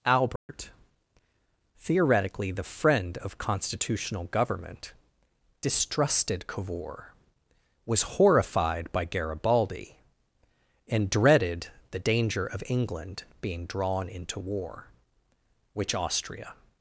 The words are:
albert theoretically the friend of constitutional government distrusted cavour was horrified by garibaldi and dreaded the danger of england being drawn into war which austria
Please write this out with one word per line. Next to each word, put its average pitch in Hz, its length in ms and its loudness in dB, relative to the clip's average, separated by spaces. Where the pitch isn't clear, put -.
albert - 640 0
theoretically 117 720 2
the 92 120 -6
friend 101 560 2
of - 180 -10
constitutional - 880 -4
government 90 680 -4
distrusted - 840 0
cavour 85 680 -8
was 113 180 2
horrified 85 880 4
by 90 140 0
garibaldi 90 920 -2
and 107 220 0
dreaded 104 580 4
the 95 80 -8
danger 110 480 2
of 104 220 -8
england 98 580 -4
being 85 240 -6
drawn 95 420 -2
into 90 320 -8
war 95 520 -6
which 101 220 -2
austria - 600 -4